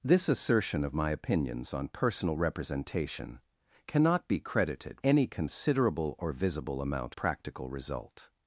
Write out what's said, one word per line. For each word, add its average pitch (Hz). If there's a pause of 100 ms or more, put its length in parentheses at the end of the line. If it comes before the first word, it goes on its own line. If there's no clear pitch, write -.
This 170
assertion 110
of 69
my 78
opinions 69
on 71
Personal 98
Representation 71 (460)
cannot 160
be 90
credited 76
any 139
considerable 87
or 82
visible 71
amount 69
practical 69
result. 65 (160)